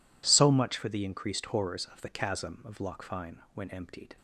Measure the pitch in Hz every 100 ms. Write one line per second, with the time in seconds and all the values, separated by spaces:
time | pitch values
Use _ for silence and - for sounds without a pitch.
0 | _ _ - - 143 135 120 - 110 104
1 | 98 92 107 95 - 110 95 90 - -
2 | - - 104 95 87 87 117 104 98 82
3 | - 95 85 87 - - 92 92 87 -
4 | - -